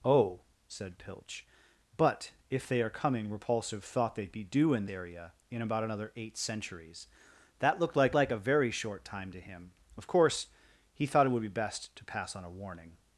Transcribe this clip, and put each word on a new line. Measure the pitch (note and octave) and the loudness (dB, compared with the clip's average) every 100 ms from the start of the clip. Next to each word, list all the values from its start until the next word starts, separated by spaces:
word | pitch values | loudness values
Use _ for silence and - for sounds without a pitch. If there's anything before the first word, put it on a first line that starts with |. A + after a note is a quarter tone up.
"Oh!" | C3 C#3 G2+ F2+ _ _ _ | 6 6 6 0 _ _ _
said | - G2 F2+ | -12 -12 -12
Pilch. | - - - - _ _ _ _ _ | -14 -14 -14 -16 _ _ _ _ _
"But | - D#3 - - _ _ | 4 4 4 -10 _ _
if | C3 - | -4 0
they | B2 | 0
are | A2 | 0
coming, | - D3+ B2 G#2+ | 0 0 0 -2
Repulsive | G#2 - A#2 - G#2+ | -6 0 -2 -2 -10
thought | - C3 A2+ | -4 0 0
they'd | - G2+ | -2 -8
be | A2 | -10
due | F#2+ C#3 D#3 | -2 2 4
in | B2 G2 | 2 -2
area | F#2+ F2+ E2+ E2+ _ _ | -6 -10 -12 -16 _ _
in | A#2+ | -6
about | A2+ A2 | -2 -2
another | A2 G#2+ G#2+ A#2+ | -2 -4 -8 -10
eight | A2 - | -12 -8
centuries. | - A2 - F2 D#2+ E2+ - - - - _ _ | -6 -6 -8 -12 -16 -18 -20 -20 -20 -20 _ _
That | C#3 F3+ | 0 2
looked | E3 D3 | 0 4
like | C3 D3 | 4 6
like | C#3 | 2
a | A2+ | 0
very | G#2 D3 B2 | 2 2 2
short | - A2+ G2 | -2 -6 -8
time | - G2+ F#2+ | -10 -10 -10
to | F2+ | -12
him, | F2 F2 F2+ _ _ - | -16 -16 -18 _ _ -16
of | - | 2
course. | F3+ D#3+ - - _ _ _ _ | 6 6 4 -8 _ _ _ _
He | - | -4
thought | C#3+ D3+ C3+ | 2 4 6
it | |
would | A#2+ | 4
be | A2 | -2
best | G2 G#2 - - - | -4 -4 -6 -12 -18
to | |
pass | - A2 F2+ G2 | -10 -8 -8 -10
on | |
a | F2 | -12
warning." | F2+ G2 E2+ E2 E2 _ | -12 -12 -12 -16 -20 _